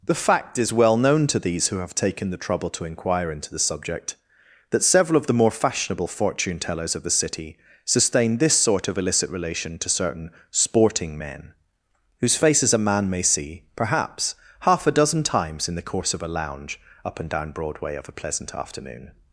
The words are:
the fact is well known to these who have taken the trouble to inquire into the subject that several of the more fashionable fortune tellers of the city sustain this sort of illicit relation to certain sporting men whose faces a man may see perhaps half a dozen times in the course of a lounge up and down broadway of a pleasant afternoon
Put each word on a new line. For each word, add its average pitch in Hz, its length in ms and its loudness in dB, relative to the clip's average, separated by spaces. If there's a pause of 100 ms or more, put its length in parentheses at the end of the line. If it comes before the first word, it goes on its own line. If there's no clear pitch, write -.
the - 120 2
fact - 420 2
is 117 160 0
well 113 240 6
known 143 300 4
to 120 100 0
these 87 300 0
who 101 100 -2
have 90 160 -8
taken 98 380 -2
the 90 60 -6
trouble 87 340 -4
to - 140 -8
inquire 87 460 -2
into 76 200 -10
the 78 80 -8
subject - 560 -4 (560)
that 113 120 2
several 170 320 4
of 143 120 4
the 127 60 2
more 117 180 6
fashionable - 560 -2
fortune 92 520 -2
tellers 82 360 -4
of 80 80 -8
the 85 80 -4
city - 460 -2 (280)
sustain 117 520 2
this 151 180 4
sort 98 320 2
of 95 100 -2
illicit 92 320 0
relation 85 480 -6
to - 120 -6
certain 82 420 -2 (180)
sporting 92 680 2
men 71 360 -12 (680)
whose - 160 2
faces 147 360 4
a 107 120 2
man 101 240 2
may 90 140 -2
see 76 420 -2 (100)
perhaps - 600 -2 (260)
half 180 260 4
a 147 40 6
dozen 151 300 4
times 80 460 -2
in 85 80 -4
the 85 140 -6
course 92 240 -2
of 85 100 -6
a 82 60 -6
lounge 73 500 -6 (240)
up - 160 -8
and 80 100 -6
down 76 220 -4
broadway 76 460 -6
of 67 100 -12
a - 60 -16
pleasant - 420 -8
afternoon 65 560 -12 (220)